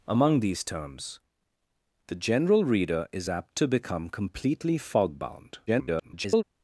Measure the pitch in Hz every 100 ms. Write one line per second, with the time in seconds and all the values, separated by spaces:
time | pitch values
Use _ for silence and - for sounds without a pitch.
0 | - 113 147 151 104 87 - 82 73 67
1 | - - _ _ _ _ _ _ _ _
2 | - 90 95 120 170 214 160 107 87 82
3 | 82 95 90 87 - - 147 123 - 87
4 | 87 - 98 - 131 156 165 160 - 110
5 | 95 71 69 - - - - 117 67 82
6 | - 82 101 226 - _